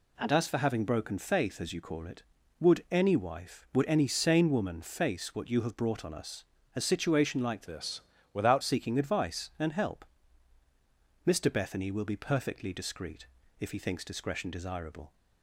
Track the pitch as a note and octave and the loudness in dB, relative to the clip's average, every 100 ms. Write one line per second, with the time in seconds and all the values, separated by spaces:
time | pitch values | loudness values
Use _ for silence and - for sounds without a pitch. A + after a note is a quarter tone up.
0 | _ - A3+ D3+ E3 C3+ C#3 A#2+ G#2+ A#2 | _ -8 2 2 2 0 2 2 2 0
1 | G#2+ G2 - G3 G#2+ - E2+ F2 - D#2+ | 0 -6 0 0 0 -4 -8 -8 -8 -10
2 | E2 - _ _ _ _ F3 E3+ - F3 | -8 -14 _ _ _ _ 6 6 4 2
3 | G3 D#3+ F2+ E2 F2+ - _ B2+ C3+ D#3 | 4 4 0 -10 -12 -20 _ 0 4 2
4 | C3+ - - E3 E3+ C3 F#2+ E2 - - | 2 2 4 6 6 4 0 -6 -12 -2
5 | E3 F2 - G#2+ - A#2+ A2+ - A#2 G#2+ | -2 -2 -6 -8 0 0 0 -2 -2 -2
6 | E2 D2+ - - - _ _ - - F3+ | -8 -10 -12 -14 -18 _ _ -4 0 0
7 | F3+ D3+ C#3+ C3+ B2 G#2+ - D#2 - - | 4 4 4 2 -2 -4 -10 -10 -10 -10
8 | _ _ _ G2+ A2 C3+ - B2+ - B2 | _ _ _ 2 6 6 4 0 0 -2
9 | C#3+ G#3 F2+ - - - D#3 D#3 D3+ - | 0 0 0 -4 -10 -2 -2 0 -4 -6
10 | - _ _ _ _ _ _ _ _ _ | -18 _ _ _ _ _ _ _ _ _
11 | _ _ - F3+ C#3+ A2+ F#2+ G2+ F#2+ G2+ | _ _ 0 2 0 0 -4 -4 -4 -4
12 | G#2 G#2 - C#3 A#2 - G2+ F2+ - - | -4 -6 -2 -2 -2 -6 -8 -6 -8 -8
13 | F2 - - _ _ _ G#2 G#2 - F2 | -10 -10 -20 _ _ _ -8 -4 -4 -4
14 | - G2 - F2+ F#2+ F2 F2+ F2+ D#2+ D#2 | -6 -8 -6 -6 -6 -8 -6 -8 -8 -12
15 | D2+ _ _ _ | -18 _ _ _